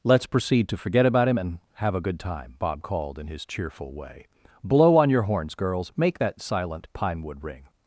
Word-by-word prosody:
Let's 130 +1 +5
proceed 125 -3 +1
to - - -4
forget 125 +1 +3
about 125 -1 +4
him 125 -2 +3
and 90 -4 -6
have 105 -2 -2
a 95 - -3
good 90 -2 -4
time," 75 -9 -9
Bob - - -4
called 70 0 -6
in 75 0 -11
his 80 -2 -10
cheerful 65 - -9
way. 75 - -15 0.4
"Blow 160 +4 +7
on 150 -3 +7
your 125 -4 +3
horns, 95 -7 -3
girls. 90 -2 -4
Make 170 +2 +1
that - - -2
silent 85 -3 -5
pine 80 -1 -4
wood 75 -2 -12
ring." 70 -3 -13
90 Hz, 215 wpm, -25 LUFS, 80-125 Hz, 0.4 s, Blow